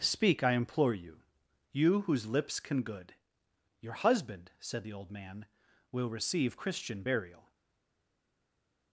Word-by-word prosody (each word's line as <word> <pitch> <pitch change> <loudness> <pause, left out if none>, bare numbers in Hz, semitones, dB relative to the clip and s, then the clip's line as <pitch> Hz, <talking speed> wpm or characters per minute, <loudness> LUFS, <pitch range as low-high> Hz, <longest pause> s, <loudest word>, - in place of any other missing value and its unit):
Speak, 185 -11 +4
I 125 -1 +5
implore 125 +1 +2
you, 85 -4 -14 0.5
you 170 +8 +4
whose 150 - 0
lips 135 +7 -1
can 140 -4 -1
good!" 100 -7 -10 0.7
"Your 115 0 -10
husband," 130 - +1
said 120 -2 -6
the 110 0 -10
old 100 -2 -13
man, 100 +1 -12 0.5
"will 125 -1 -2
receive 120 - 0
Christian 120 - -5
burial." 95 -8 -3
120 Hz, 130 wpm, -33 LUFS, 100-150 Hz, 0.7 s, I